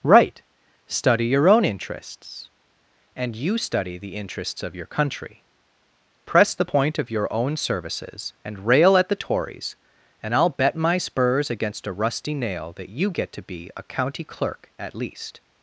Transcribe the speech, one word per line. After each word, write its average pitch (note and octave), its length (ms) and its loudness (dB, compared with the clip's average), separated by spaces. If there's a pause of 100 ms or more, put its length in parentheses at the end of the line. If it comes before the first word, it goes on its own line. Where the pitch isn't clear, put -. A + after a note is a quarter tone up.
"Right; F#3 380 6 (460)
study A#2 400 2
your C#3 200 4
own A3 160 8
interests, - 880 -6 (640)
and B2 200 -4
you E3+ 240 -2
study F#2 400 -2
the F#2+ 160 -10
interests G2 480 -6
of F2 100 -6
your F2 140 -10
country; - 580 -4 (800)
press - 300 4
the F3+ 100 -2
point D3+ 360 0
of B2 120 -4
your G#2+ 220 0
own C3 240 -2
services, - 760 -6 (120)
and G2+ 200 -10
rail D#3+ 320 6
at F#3 120 2
the G3+ 80 0
Tories, - 580 -4 (480)
and A2 100 -2
I'll D#3 180 4
bet C3+ 260 0
my E3+ 220 0
spurs C3 520 0
against G#2+ 360 -4
a G2 60 -4
rusty A2 400 -2
nail F#2+ 400 -4
that F2 160 -12
you D#3 220 -2
get G#2+ 220 -4
to - 80 -8
be F2 340 -10
a - 80 -10
county C3+ 400 -4
clerk - 560 -6
at G2+ 160 -8
least." - 460 -10 (220)